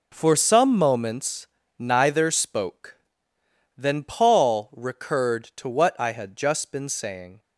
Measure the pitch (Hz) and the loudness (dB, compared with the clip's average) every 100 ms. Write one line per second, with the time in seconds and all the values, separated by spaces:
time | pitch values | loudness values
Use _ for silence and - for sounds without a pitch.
0 | _ - 160 156 - 220 269 220 151 123 | _ 0 2 4 4 4 4 4 2 2
1 | 113 120 - - - _ _ _ 120 123 | -2 -6 -10 -12 -16 _ _ _ -2 2
2 | 143 147 160 - - 113 92 _ - _ | 2 2 0 -2 -4 -4 -6 _ -20 _
3 | _ _ _ _ _ _ _ - 135 147 | _ _ _ _ _ _ _ -6 -4 -4
4 | 139 - 233 220 131 110 104 - 123 - | -8 2 4 6 4 0 -6 -10 -10 -10
5 | - 143 123 117 - - 135 120 175 - | -4 -2 0 -2 -6 -12 -6 0 0 0
6 | 120 113 98 98 139 151 - 139 139 - | -6 -6 -14 -4 -4 -2 -6 -10 -8 -8
7 | 107 92 90 95 _ | -8 -10 -16 -20 _